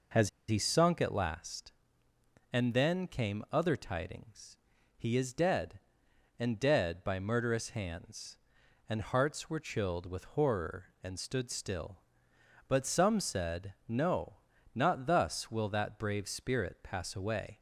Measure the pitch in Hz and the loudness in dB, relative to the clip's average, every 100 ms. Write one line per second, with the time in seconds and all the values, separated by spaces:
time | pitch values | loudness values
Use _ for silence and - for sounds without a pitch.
0 | _ 113 104 _ - 107 - - 170 170 | _ 4 4 _ -2 0 2 6 6 4
1 | 127 101 85 82 - - - _ _ _ | 0 2 0 -2 -10 -14 -14 _ _ _
2 | _ _ _ _ _ 123 123 117 147 180 | _ _ _ _ _ 0 2 4 4 2
3 | 185 - 107 104 - 143 175 135 - 87 | -2 -2 -2 -2 0 0 2 0 -2 -6
4 | 82 82 - - - - _ _ _ _ | -6 -10 -16 -20 -20 -20 _ _ _ _
5 | 113 123 127 - 175 131 80 - _ _ | 0 0 0 0 2 2 -2 -12 _ _
6 | _ _ _ _ 120 107 131 147 85 87 | _ _ _ _ -2 2 4 4 4 -2
7 | 101 95 98 120 117 113 - 113 92 85 | -2 -2 0 0 2 -2 -2 -6 -4 -6
8 | - - - - _ _ _ _ - 110 | -10 -16 -16 -18 _ _ _ _ -6 -6
9 | - 127 147 - - 160 - 117 98 87 | 0 2 2 -2 -8 -8 -4 -2 0 -2
10 | 87 90 - - 147 101 82 92 - _ | -4 -8 -4 0 2 2 -2 -8 -14 _
11 | 92 95 - 131 123 - - 90 - 95 | -10 -8 -4 -4 -4 -8 -4 -6 -6 -14
12 | _ _ _ _ _ - _ 135 - - | _ _ _ _ _ -20 _ 0 2 4
13 | 190 226 - 98 85 85 95 - - 117 | 4 4 0 -2 -2 -4 -8 -14 -4 0
14 | 170 120 - - _ _ - 113 156 147 | 2 0 -2 -12 _ _ -10 0 2 2
15 | 131 170 85 - - 110 107 104 104 107 | 2 4 2 -2 -4 -2 0 0 -2 -4
16 | 107 104 98 - - 127 90 - - 92 | -2 -2 -4 -8 -2 0 -2 -6 -8 -6
17 | 85 98 98 107 92 104 | -6 -6 -2 -4 -6 -14